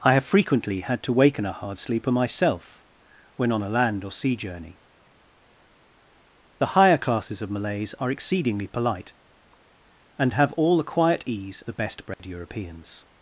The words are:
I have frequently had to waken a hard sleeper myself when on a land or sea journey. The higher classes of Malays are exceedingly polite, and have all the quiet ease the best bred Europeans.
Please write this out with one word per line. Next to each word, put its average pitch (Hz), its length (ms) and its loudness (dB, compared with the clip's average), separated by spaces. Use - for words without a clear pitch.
I 131 120 6
have 135 100 2
frequently 113 540 2
had 117 240 -4
to 123 100 -2
waken 131 320 6
a 95 60 -4
hard 98 260 -8
sleeper 117 340 -2
myself 123 720 0
when 120 160 0
on 107 100 0
a 101 80 -4
land 110 340 0
or 98 80 -10
sea 131 240 -2
journey. 87 460 -12
The - 200 2
higher 190 200 8
classes 113 440 -2
of 101 100 -6
Malays 104 480 -4
are 127 120 -2
exceedingly 117 560 0
polite, 117 460 -4
and 127 160 2
have 135 200 2
all 165 240 4
the 160 60 0
quiet 165 420 0
ease 98 400 -8
the - 100 -10
best - 300 -6
bred - 220 -12
Europeans. 87 760 -12